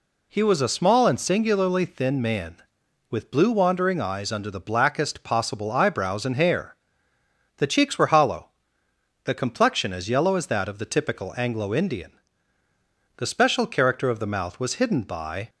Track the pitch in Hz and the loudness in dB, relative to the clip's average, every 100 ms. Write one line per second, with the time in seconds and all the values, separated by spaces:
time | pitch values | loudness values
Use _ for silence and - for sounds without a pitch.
0 | _ _ _ 202 214 170 123 - 190 240 | _ _ _ 0 2 2 0 2 4 6
1 | 226 139 - 196 220 196 185 185 175 - | 4 2 0 0 2 2 2 0 -2 -2
2 | 131 139 113 107 82 82 _ _ _ _ | -2 0 0 -2 -6 -14 _ _ _ _
3 | _ 113 - 127 208 214 180 185 185 180 | _ -8 -2 2 2 4 2 2 0 0
4 | 95 98 101 107 104 95 98 113 139 147 | -4 -4 -4 -6 -6 -8 -2 2 2 2
5 | 143 - - 113 113 101 107 127 196 160 | -4 -6 -2 -2 0 -6 -4 0 0 0
6 | 95 104 131 127 175 113 - _ _ _ | -4 -4 -4 0 0 0 -6 _ _ _
7 | _ _ _ _ _ _ 143 - 285 - | _ _ _ _ _ _ 0 2 0 2
8 | 151 156 135 82 - _ _ _ _ _ | 4 4 4 -2 -12 _ _ _ _ _
9 | _ _ - - 123 - 240 - 104 90 | _ _ -6 -4 -4 2 2 2 -6 -6
10 | 92 127 180 190 - 107 95 101 113 156 | 0 0 2 0 -2 -2 -2 -6 -2 -2
11 | 143 - 95 - 123 110 101 117 190 110 | -2 -6 -8 -4 -4 -2 -2 -2 -2 -4
12 | 76 _ _ _ _ _ _ _ _ _ | -10 _ _ _ _ _ _ _ _ _
13 | _ _ 120 - 247 - 220 - 131 123 | _ _ -8 2 2 2 -2 2 2 2
14 | 131 110 104 101 90 - 127 - 247 160 | -2 -2 -4 -4 -6 -6 -8 -2 0 0
15 | 95 85 80 87 120 _ | -2 -8 -6 -8 -10 _